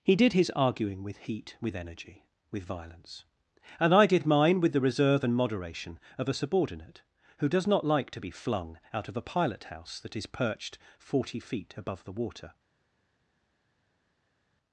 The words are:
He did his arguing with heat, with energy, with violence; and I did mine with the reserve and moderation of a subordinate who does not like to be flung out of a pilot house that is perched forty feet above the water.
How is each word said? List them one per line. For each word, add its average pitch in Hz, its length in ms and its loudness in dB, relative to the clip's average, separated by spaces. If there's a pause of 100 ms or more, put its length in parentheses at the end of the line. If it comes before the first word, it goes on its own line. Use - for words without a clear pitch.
He 190 120 6
did 226 180 6
his 180 220 4
arguing 110 480 0
with 101 140 -8
heat, - 440 -10
with 110 140 -4
energy, 85 500 -12 (240)
with 101 140 -6
violence; 85 640 -12 (540)
and 165 140 4
I 208 140 8
did 170 180 2
mine 156 340 6
with 165 140 2
the 143 80 4
reserve 139 420 4
and 120 120 2
moderation 92 640 -4 (180)
of 123 100 -4
a 135 60 -2
subordinate 139 720 -4 (340)
who 147 120 0
does 180 180 0
not 202 180 2
like 147 260 0
to 117 100 -12
be 90 100 -8
flung 85 480 -6 (160)
out 107 140 -4
of 104 80 -8
a 117 40 -4
pilot 147 440 -4
house - 340 -16
that - 160 -14
is 107 100 -6
perched - 540 -6 (180)
forty - 420 -4
feet 104 380 -10
above 98 260 -10
the 101 80 -14
water. 104 420 -10 (2250)